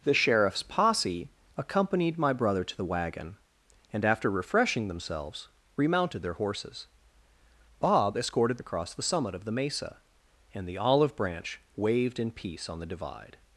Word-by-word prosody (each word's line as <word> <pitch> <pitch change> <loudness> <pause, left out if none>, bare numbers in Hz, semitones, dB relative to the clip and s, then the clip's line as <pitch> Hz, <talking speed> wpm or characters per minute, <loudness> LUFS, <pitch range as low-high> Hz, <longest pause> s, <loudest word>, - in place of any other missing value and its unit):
The 145 - +4
sheriff's 105 -7 +5
posse 155 - +2 0.3
accompanied 190 -4 +1
my 145 -4 +3
brother 105 -7 +1
to - - -8
the 95 - -3
wagon, 85 +1 -5 0.6
and 110 - -3
after 110 0 +3
refreshing 120 - +2
themselves, 85 -4 -8 0.3
remounted 175 +5 +2
their 90 -2 -4
horses. 100 +1 -5 0.9
Bob 100 0 +4
escorted 120 0 +1
across - - -6
the - - -9
summit - - 0
of - - -11
the 110 - -6
mesa, 135 +5 -3 0.5
and 95 -2 -9
the 90 +2 -8
olive 135 +6 +4
branch 90 - -5 0.2
waved 120 +4 +1
in 115 -1 -1
peace 95 -7 -9
on 80 -1 -8
the 85 - -9
divide. 90 -1 -11
110 Hz, 150 wpm, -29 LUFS, 90-135 Hz, 0.9 s, sheriff's